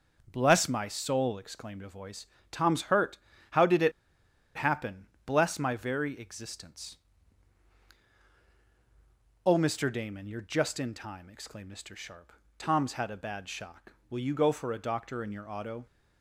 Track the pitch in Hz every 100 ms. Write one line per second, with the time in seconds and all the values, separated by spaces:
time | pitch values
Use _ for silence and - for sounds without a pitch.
0 | _ _ - 127 131 175 - 117 104 -
1 | - 131 131 101 95 - 107 98 98 98
2 | 98 104 - _ _ - 165 156 - 196
3 | 175 - _ - _ 156 175 175 160 -
4 | _ _ _ _ _ - 143 147 110 95
5 | 101 _ - 143 165 - 135 120 123 135
6 | 147 131 113 - 113 - 82 - - -
7 | _ _ _ _ _ _ _ _ _ _
8 | _ _ _ _ _ _ _ _ _ _
9 | _ _ _ _ 185 165 156 - 135 117
10 | 107 98 101 113 101 156 151 - 123 107
11 | 110 95 90 101 - 107 95 98 - 98
12 | - 87 85 - _ _ - 156 131 -
13 | 113 101 107 101 95 - 95 - - _
14 | _ 123 127 147 151 147 127 113 117 113
15 | - 123 110 104 104 104 107 117 123 _
16 | _ _